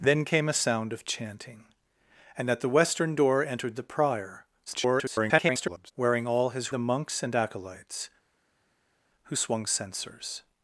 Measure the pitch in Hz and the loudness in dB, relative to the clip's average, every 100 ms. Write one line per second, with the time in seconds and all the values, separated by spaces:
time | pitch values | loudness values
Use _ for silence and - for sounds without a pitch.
0 | 139 147 151 160 151 147 135 113 110 113 | 6 4 4 2 2 0 2 0 -2 -8
1 | - - 110 104 - 110 _ _ _ _ | -8 -8 -8 -14 -18 -20 _ _ _ _
2 | _ _ - - 123 120 131 139 170 - | _ _ -14 -4 0 2 4 6 4 2
3 | 165 151 135 135 147 123 127 113 123 - | 0 4 4 4 0 -4 -6 -8 -8 0
4 | 147 113 95 95 _ _ - - 123 127 | 2 0 -6 -14 _ _ -12 -2 2 2
5 | 131 - 110 160 170 127 - 85 - - | 0 -2 4 4 4 0 -4 -8 -14 -2
6 | 123 120 120 120 127 127 117 131 120 127 | 2 2 2 2 2 -2 -4 -2 0 -2
7 | 151 - 127 120 110 101 92 90 - - | -2 -6 -2 0 -2 -4 -12 -16 -14 -12
8 | - _ _ _ _ _ _ _ _ _ | -12 _ _ _ _ _ _ _ _ _
9 | _ _ _ 143 - 113 104 - 101 - | _ _ _ -6 -2 -2 -2 -4 -6 -10
10 | - 110 - - _ _ | -12 -12 -14 -14 _ _